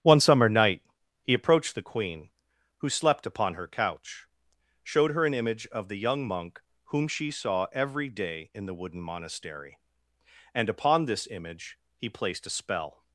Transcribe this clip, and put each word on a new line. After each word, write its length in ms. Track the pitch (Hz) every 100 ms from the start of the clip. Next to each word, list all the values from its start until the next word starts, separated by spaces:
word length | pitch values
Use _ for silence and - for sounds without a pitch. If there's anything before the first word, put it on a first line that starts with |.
One 160 | 165 151
summer 300 | - 135 113
night 360 | 110 107 92 _ _ _ _
he 100 | -
approached 420 | 123 - 165 -
the 80 | -
queen, 460 | - 117 98 80 76 _ _ _ _ _
who 120 | 143
slept 380 | - 156 143 -
upon 280 | - 98
her 120 | 85 87
couch, 600 | - 104 - - - - _ _ _ _ _
showed 300 | - 151 151
her 160 | 156 156
an 80 |
image 320 | 131 113 113 -
of 160 | 113 95
the 100 | 101
young 320 | 113 139 127
monk 320 | 90 87 - _ _ _
whom 220 | 147 151
she 220 | - 151
saw 380 | - 113 95 95
every 380 | 131 139 139 143
day 400 | 104 90 80 80
in 120 | 104 95
the 80 |
wooden 260 | 87 92 87
monastery, 760 | 85 85 82 - 82 76 71 _ _ _ _ _ _ - _
and 140 | 123 110
upon 380 | - 147 165 143
this 200 | 101 -
image 500 | 101 85 85 - - _ _
he 140 | 117
placed 360 | - 101 85 -
a 40 |
spell. 540 | - - 92 76 _ _